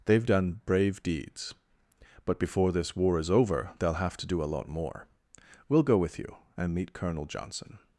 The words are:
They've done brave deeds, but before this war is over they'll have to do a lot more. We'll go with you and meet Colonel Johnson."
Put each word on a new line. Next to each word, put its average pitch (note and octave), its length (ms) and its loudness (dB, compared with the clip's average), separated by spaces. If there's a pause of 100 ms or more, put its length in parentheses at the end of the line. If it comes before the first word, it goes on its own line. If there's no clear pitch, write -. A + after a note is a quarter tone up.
They've A2+ 200 4
done F#2+ 400 2
brave F#2+ 380 2
deeds, - 500 -6 (720)
but F2+ 140 -2
before F#2 320 2
this F2 240 -2
war F2+ 240 2
is D#2+ 100 -4
over F#2+ 500 2
they'll E2 140 0
have F2 240 -4
to - 80 -10
do F2 160 -2
a D2 40 -2
lot D2 220 -6
more. D#2 400 -8 (600)
We'll D3+ 160 4
go B2 140 4
with E2+ 200 0
you - 200 -12 (180)
and F2 180 -2
meet F2+ 200 -4
Colonel D#2+ 320 -4
Johnson." - 540 -12 (180)